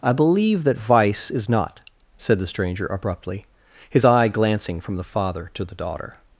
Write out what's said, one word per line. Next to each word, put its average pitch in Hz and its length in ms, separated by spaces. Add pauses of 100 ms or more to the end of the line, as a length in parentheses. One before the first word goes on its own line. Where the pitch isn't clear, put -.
"I 127 100
believe 180 500
that 131 140
vice 107 520
is 117 220
not," 110 320 (360)
said 104 220
the 95 60
stranger 90 400
abruptly; 98 600 (440)
his 127 160
eye 120 240
glancing 107 520
from 95 180
the 90 80
father 92 500
to 107 100
the 87 120
daughter. 85 420 (220)